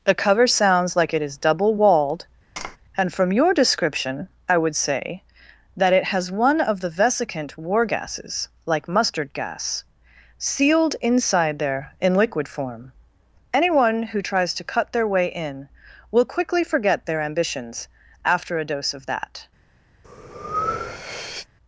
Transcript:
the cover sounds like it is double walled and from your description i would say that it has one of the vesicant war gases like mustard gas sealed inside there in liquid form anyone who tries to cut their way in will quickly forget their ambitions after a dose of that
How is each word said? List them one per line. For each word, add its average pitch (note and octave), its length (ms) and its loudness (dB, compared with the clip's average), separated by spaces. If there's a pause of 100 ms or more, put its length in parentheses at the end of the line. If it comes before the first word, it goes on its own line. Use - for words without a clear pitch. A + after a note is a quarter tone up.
the F#3+ 120 4
cover G#3+ 320 4
sounds F3+ 480 2
like E3+ 180 2
it D#3 80 0
is C#3+ 160 -6
double E3+ 380 2
walled F3 520 4 (720)
and F#3 160 0
from F#3 200 2
your D#4 220 4
description F3 760 0 (200)
i F3+ 80 4
would D#3+ 200 2
say - 480 -4 (520)
that F#3 160 4
it F#3 120 4
has F3+ 260 -2
one B3 300 2
of G#3 200 0
the F3+ 100 -4
vesicant F#3 680 -2
war F#3+ 280 0
gases - 640 -6 (160)
like D#3+ 240 -2
mustard E3+ 460 -2
gas - 480 -8 (560)
sealed D#4 640 2
inside F#3+ 560 2
there C#3 400 -4
in F#3 180 2
liquid G3 340 2
form B2+ 420 -8 (600)
anyone C4 480 4
who G#3+ 200 -4
tries F3+ 340 0
to - 160 -10
cut - 200 0
their A3+ 160 0
way F#3 200 2
in C#3+ 420 -8 (400)
will A#3+ 160 4
quickly F4 380 -2
forget G3+ 420 0
their D#3+ 160 -2
ambitions D3+ 680 -4 (360)
after E3+ 340 0
a D#3 80 -4
dose C#3+ 260 -4
of C3+ 140 -14
that - 400 -8 (2250)